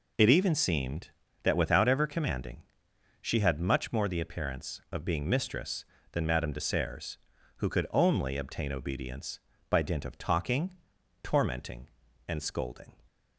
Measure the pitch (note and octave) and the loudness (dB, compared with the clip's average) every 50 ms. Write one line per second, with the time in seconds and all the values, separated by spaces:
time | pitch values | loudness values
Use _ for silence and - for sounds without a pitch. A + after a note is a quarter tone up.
0 | _ _ _ - G#2+ G#2 C3+ F3+ G3 F#3 D#3+ - - - E2+ C#2+ C2 B1+ C#2 D#2+ | _ _ _ 6 8 8 8 6 6 4 0 2 2 0 0 0 0 -2 -4 -6
1 | - - _ _ _ _ _ _ - F#2+ D#2 E2+ E2+ - F2 F2+ G#2+ A#2+ C3 C3+ | -8 -12 _ _ _ _ _ _ 0 2 4 4 4 4 4 4 6 4 2 2
2 | D3+ D3 - E3 D3+ G#2+ C#2 B1+ - A#1+ A1+ D#2 - _ _ _ _ _ _ _ | 0 -2 -2 -4 -2 -2 -2 -4 -6 -8 -12 -12 -18 _ _ _ _ _ _ _
3 | _ _ _ _ - - - A2+ G#2 F#2 D#2 D2+ E2+ F#2 B2 D3+ - - - A2+ | _ _ _ _ -4 0 0 4 4 4 2 2 2 2 2 2 0 -2 0 0
4 | G#2 G2 F2+ E2+ E2 - - E2+ D#2 C#2 C2 C#2 - - - - _ _ - D#2+ | 0 0 0 -2 -2 -4 -4 -4 -4 -4 -4 -6 -10 -12 -12 -14 _ _ -8 -4
5 | D#2 F2 E2+ D2 D2 D#2+ A#2 C3+ - - - A#1+ A#1+ - - - - _ _ _ | -2 0 0 0 0 0 0 0 -2 -4 -8 -8 -8 -8 -10 -10 -12 _ _ _
6 | _ _ - E2+ D#2+ D#2+ E2 D#2+ D2+ D2+ D2 D2+ - - - E2 C2 A#1 A#1+ - | _ _ -4 -2 0 2 2 2 2 0 -4 -4 -4 -2 0 0 -2 -2 -6 -12
7 | - - - _ _ _ _ _ _ _ _ - G#2+ F#2 - F#2+ D#2 - - B2 | -12 -14 -14 _ _ _ _ _ _ _ _ -4 -4 0 0 0 -2 2 2 4
8 | E3 F#3 D#3+ G2 C#2 C2 C2+ C#2 C#2 C2+ - - D2+ C#2 C#2 C2+ C#2 C#2+ C2+ C2+ | 4 4 2 2 0 -2 -2 -4 -4 -6 -4 -4 -4 -4 -4 -4 -4 -4 -6 -4
9 | C2 B1 B1+ C#2 - - - - _ _ _ _ _ _ - E2+ D#2 D2 F2 D2 | -6 -6 -8 -8 -8 -10 -12 -14 _ _ _ _ _ _ 2 2 2 2 -2 -2
10 | - B1 - _ - - F2 E2+ - - A#2+ C#3 E3 F#3 - - _ _ _ _ | -4 -6 -10 _ -2 0 0 0 0 -2 -2 -2 -2 -4 -8 -14 _ _ _ _
11 | _ _ _ _ - - - D3 B2+ D#2+ B1 B1+ - - A#1 A#1+ C2 - _ _ | _ _ _ _ -6 0 0 2 2 0 -2 -4 -8 -10 -12 -12 -12 -16 _ _
12 | _ _ _ _ _ - E2 D2+ - - - E2 C2+ B1+ A#1+ - - - - - | _ _ _ _ _ -4 -4 -4 -4 -4 -4 -4 -4 -4 -8 -12 -18 -20 -20 -20
13 | _ _ _ _ _ _ _ | _ _ _ _ _ _ _